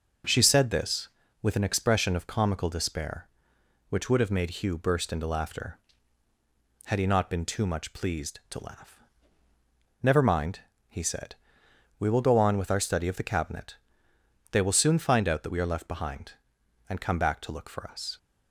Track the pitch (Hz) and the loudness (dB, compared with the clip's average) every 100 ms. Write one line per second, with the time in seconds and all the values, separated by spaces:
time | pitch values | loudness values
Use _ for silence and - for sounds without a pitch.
0 | _ _ - - 113 143 131 80 - - | _ _ 0 4 6 6 4 0 -2 -6
1 | - _ _ _ 110 104 98 - - 107 | -8 _ _ _ -2 0 0 0 2 2
2 | - 87 - - 104 95 87 82 - - | 2 -2 -2 0 0 2 -2 -2 -4 -4
3 | 76 82 - _ _ _ _ _ _ 98 | -8 -10 -16 _ _ _ _ _ _ -4
4 | - 127 104 98 87 - 101 82 92 87 | 0 0 2 0 -2 -4 -4 -2 -2 -2
5 | - 82 80 80 78 - - - _ _ | -2 -6 -4 -4 -6 -8 -12 -14 _ _
6 | _ _ _ _ _ _ _ _ - 101 | _ _ _ _ _ _ _ _ -6 -2
7 | 95 95 - 87 82 - 101 80 - - | 2 2 2 -4 -4 -2 -2 -2 -8 -6
8 | 98 80 71 - _ - 50 - - - | -4 -4 -8 -14 _ -12 -12 -16 -20 -20
9 | _ _ _ _ _ _ _ _ _ _ | _ _ _ _ _ _ _ _ _ _
10 | 123 139 127 82 78 - _ _ _ - | 4 6 6 2 0 -6 _ _ _ -6
11 | 85 - - - _ _ _ _ _ _ | -6 -6 -12 -18 _ _ _ _ _ _
12 | 107 120 127 117 104 101 92 98 - 87 | 0 2 4 6 6 2 0 -2 0 0
13 | 87 - - 90 78 85 - - _ _ | 0 -4 -2 -2 -2 -8 -12 -20 _ _
14 | _ _ _ _ _ 107 95 - 151 160 | _ _ _ _ _ 0 2 2 4 2
15 | - 120 92 78 - 87 87 82 - 85 | 4 2 2 -2 -2 -2 -2 -2 -6 -8
16 | 78 69 - - _ _ _ _ _ 92 | -6 -8 -16 -20 _ _ _ _ _ -6
17 | - 85 80 76 - 76 - - - - | -2 0 0 -2 -8 -12 -10 -14 -12 -12
18 | - - _ _ _ | -12 -12 _ _ _